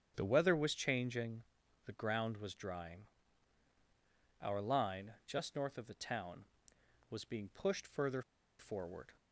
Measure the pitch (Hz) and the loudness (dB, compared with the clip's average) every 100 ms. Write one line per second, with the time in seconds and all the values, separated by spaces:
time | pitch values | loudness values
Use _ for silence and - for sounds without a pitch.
0 | _ - 101 135 175 165 151 - - 127 | _ -2 6 6 8 6 4 2 2 2
1 | 123 120 117 113 - _ _ _ - 110 | 2 0 -2 -6 -12 _ _ _ -12 -2
2 | 110 113 113 107 104 - 101 87 85 90 | 0 2 2 -2 -6 -6 -6 -4 -6 -12
3 | 107 _ _ _ _ _ _ _ _ _ | -18 _ _ _ _ _ _ _ _ _
4 | _ _ _ _ - 101 104 139 104 95 | _ _ _ _ -2 0 2 2 2 -2
5 | 104 107 - 143 - 147 139 131 113 104 | -8 -14 -4 -4 -2 -4 -4 -4 -10 -10
6 | - 117 87 90 101 _ - _ _ - | -4 -4 -4 -10 -16 _ -20 _ _ -20
7 | - 113 - 117 101 - 196 196 - - | -8 -8 -4 -4 -4 -2 0 0 -4 0
8 | 139 131 - _ _ - - 104 87 90 | 0 0 -4 _ _ -20 -6 -4 -4 -8
9 | - - _ | -12 -18 _